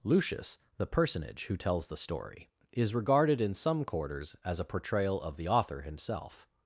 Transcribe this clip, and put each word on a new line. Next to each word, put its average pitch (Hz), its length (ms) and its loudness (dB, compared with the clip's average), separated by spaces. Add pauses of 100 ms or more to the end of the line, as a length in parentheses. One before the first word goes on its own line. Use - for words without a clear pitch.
Lucius, - 540 2 (200)
the 101 100 -2
personage - 580 0
who 98 100 0
tells 87 300 0
the 78 120 -10
story, - 520 -6 (220)
is 113 240 0
regarded 139 440 4
in 104 140 2
some 160 320 0
quarters 73 580 -4
as 87 160 -2
a 85 60 -2
portrayal 98 560 0
of 78 160 -6
the 82 100 -4
author 95 340 2
himself. 78 680 -8 (180)